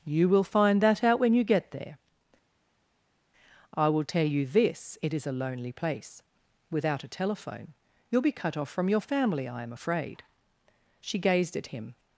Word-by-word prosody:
"You 165 +4 +3
will 195 0 +6
find 205 +1 +4
that 215 +1 +4
out 235 +1 +5
when 240 -2 +5
you 245 - +5
get 210 -6 +2
there. 140 0 -12 1.7
I 155 0 +3
will 155 -1 0
tell 160 0 +1
you 145 -2 0
this: 220 - +1
It 155 -1 -2
is 155 -3 -4
a 140 - -3
lonely 130 -1 -6
place, 160 -2 -6 0.5
without 150 -3 -2
a 140 - -13
telephone. 185 -4 -6 0.3
You'll 245 +2 +2
be 300 - +2
cut 165 - -5
off 145 -2 -5
from 180 0 -2
your 215 +1 +2
family, 225 - -1
I 120 0 -9
am 120 0 -11
afraid." 170 +8 -5 0.8
She 210 - -4
gazed 180 -2 +1
at - - -8
him. 115 +2 -12
165 Hz, 175 wpm, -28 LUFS, 140-205 Hz, 1.7 s, will